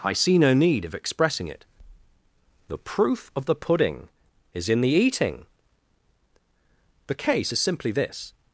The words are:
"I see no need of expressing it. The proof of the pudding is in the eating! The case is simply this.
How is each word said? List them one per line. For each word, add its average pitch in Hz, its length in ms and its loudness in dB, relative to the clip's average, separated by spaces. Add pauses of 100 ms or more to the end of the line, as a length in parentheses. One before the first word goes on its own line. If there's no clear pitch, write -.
"I 98 100 -2
see 180 260 4
no 135 160 6
need 143 280 2
of 82 120 -10
expressing - 520 -2
it. - 200 -14 (1000)
The 76 100 -8
proof - 560 -2
of 135 100 -4
the 156 80 0
pudding 123 560 0 (420)
is 87 160 -6
in 113 140 2
the 127 80 2
eating! 147 560 0 (1600)
The - 80 -6
case 143 400 -2
is 117 80 -4
simply 165 320 -2
this. - 400 -6 (220)